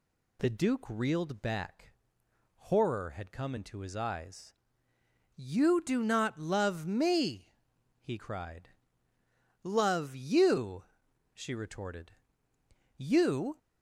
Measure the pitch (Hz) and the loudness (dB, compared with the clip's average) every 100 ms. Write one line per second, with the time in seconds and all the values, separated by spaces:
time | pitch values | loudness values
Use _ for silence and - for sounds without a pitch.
0 | _ _ _ - 127 110 196 254 - 107 | _ _ _ -4 -2 2 0 0 -4 -4
1 | 127 170 165 117 117 110 92 _ - _ | 0 0 -2 -6 -4 -4 -6 _ -20 _
2 | _ _ _ _ _ _ - 196 208 110 | _ _ _ _ _ _ 0 2 4 0
3 | 87 76 101 - 135 123 98 104 95 101 | -4 -8 -10 -6 -6 -6 -8 -10 -8 -4
4 | 113 87 85 - - _ _ _ _ _ | -4 -4 -10 -16 -20 _ _ _ _ _
5 | _ _ _ - 127 180 311 349 - 254 | _ _ _ -16 -4 2 4 4 2 0
6 | 220 226 220 156 156 196 202 175 160 214 | 2 2 2 -2 -2 2 2 0 -4 2
7 | 330 349 220 101 - _ _ _ _ _ | 2 4 0 -4 -16 _ _ _ _ _
8 | - 110 - 98 85 82 - _ _ _ | -10 -10 -6 -8 -8 -12 -18 _ _ _
9 | _ _ _ _ _ _ 180 214 202 180 | _ _ _ _ _ _ -2 2 4 2
10 | 143 131 135 277 370 190 104 92 - _ | -2 -8 2 6 6 6 0 -8 -16 _
11 | _ _ _ - - 117 107 - 95 85 | _ _ _ -14 -6 -6 -6 -8 -10 -10
12 | 85 - _ _ _ _ _ _ _ - | -14 -20 _ _ _ _ _ _ _ -12
13 | 135 302 320 135 220 311 _ _ | 2 4 4 2 -4 -8 _ _